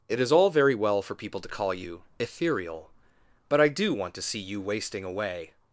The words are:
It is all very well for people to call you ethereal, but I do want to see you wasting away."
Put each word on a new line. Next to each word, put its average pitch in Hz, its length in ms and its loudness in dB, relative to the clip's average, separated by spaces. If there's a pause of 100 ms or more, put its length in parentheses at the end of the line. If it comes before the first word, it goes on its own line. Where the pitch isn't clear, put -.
It 113 100 0
is 123 120 2
all 180 180 6
very 139 260 4
well 104 260 2
for 101 140 -10
people 98 260 -8
to - 60 -12
call 98 260 -2
you 87 280 -10 (180)
ethereal, 95 720 -4 (580)
but 147 120 6
I 151 60 8
do 175 260 0
want 98 240 -2
to - 80 -12
see - 160 -6
you 101 220 -6
wasting 101 440 -4
away." 92 480 -6 (200)